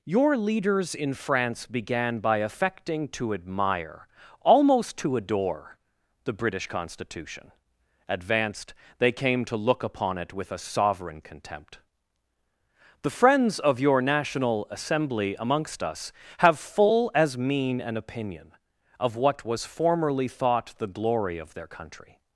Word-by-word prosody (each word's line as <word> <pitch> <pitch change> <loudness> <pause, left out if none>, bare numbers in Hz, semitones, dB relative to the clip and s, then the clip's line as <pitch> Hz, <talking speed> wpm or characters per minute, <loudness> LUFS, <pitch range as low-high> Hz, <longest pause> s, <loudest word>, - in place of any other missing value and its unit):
Your 265 - +4
leaders 205 - 0
in 145 -2 -3
France 120 -2 -1
began 120 -1 -2
by 110 0 +2
affecting 155 - -3
to 115 -5 -4
admire, 95 -3 -4 0.3
almost 270 -6 +6
to 155 -7 -2
adore, 100 -4 -3 0.5
the - - -4
British - - -3
Constitution; - - -10 0.6
advanced, 105 +2 -1 0.2
they 125 0 +4
came 125 -1 0
to 115 - -5
look 115 +4 +1
upon 95 -4 -3
it 85 -1 -9
with - - -9
a - - -5
sovereign 90 -6 -1
contempt. - - -16 1.2
The 145 - -1
friends 250 -4 +5
of 140 -4 +2
your 135 -1 +4
National 130 -5 0
Assembly 110 - -2
amongst 145 +7 -2
us - - -6 0.3
have 170 -3 +7
full 225 - +3
as 150 -4 +3
mean 130 0 -1
an 120 -2 -6
opinion 110 -5 -10 0.5
of 125 -3 -1
what 140 +2 +1
was 115 0 -3
formerly 155 -5 0
thought 120 -1 -1
the 110 - -4
glory 105 -2 -2
of 80 -2 -13
their - - -12
country. - - -18
125 Hz, 135 wpm, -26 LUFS, 105-155 Hz, 1.2 s, have